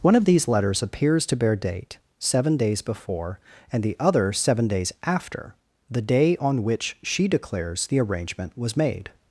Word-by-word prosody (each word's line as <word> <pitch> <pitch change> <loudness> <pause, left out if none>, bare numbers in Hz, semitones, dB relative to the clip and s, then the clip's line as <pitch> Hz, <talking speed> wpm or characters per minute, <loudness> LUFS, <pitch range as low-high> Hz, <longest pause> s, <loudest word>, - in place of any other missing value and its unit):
One - - +7
of 240 -3 +5
these 175 -8 +5
letters 100 -4 +2
appears 150 +9 +1
to - - +1
bear 115 -3 +2
date 100 - -7 0.2
seven 150 +4 +2
days 105 -5 0
before, 95 -5 -7 0.3
and 120 -4 -1
the 110 -1 -2
other 155 - +3
seven 115 +1 +2
days 95 -4 -1
after, - - -4 0.3
the 120 0 -2
day 140 +10 +3
on 140 -4 0
which 115 +1 -2
she 185 +3 +1
declares 90 - -2
the 135 - +1
arrangement 90 -6 -4
was 120 -2 -4
made. 145 -7 -1
115 Hz, 175 wpm, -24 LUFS, 100-140 Hz, 0.3 s, One